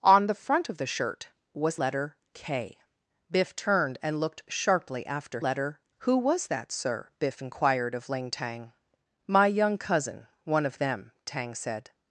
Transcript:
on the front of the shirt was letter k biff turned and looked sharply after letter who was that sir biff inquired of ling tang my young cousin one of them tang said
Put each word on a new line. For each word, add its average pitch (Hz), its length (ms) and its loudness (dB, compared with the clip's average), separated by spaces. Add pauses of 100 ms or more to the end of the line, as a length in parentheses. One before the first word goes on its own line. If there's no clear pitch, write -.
on 196 220 8
the 208 80 0
front 311 340 0
of 175 120 -10
the 135 80 -2
shirt - 400 -4 (260)
was 156 240 -2
letter 139 420 -2 (160)
k - 480 -8 (500)
biff 185 240 0
turned 160 480 0
and 156 160 -2
looked 156 300 -4
sharply 165 580 0
after 139 340 -6
letter 139 420 -2 (180)
who 254 180 2
was 277 300 0
that 127 240 -6
sir 117 380 -4 (100)
biff 139 200 -2
inquired 127 540 0
of 120 160 -8
ling 131 220 -4
tang 117 420 -8 (540)
my 196 180 6
young 208 320 2
cousin 123 480 -2 (180)
one 156 220 2
of 131 140 -4
them 117 320 -2 (140)
tang 120 280 -6
said 110 380 -8 (200)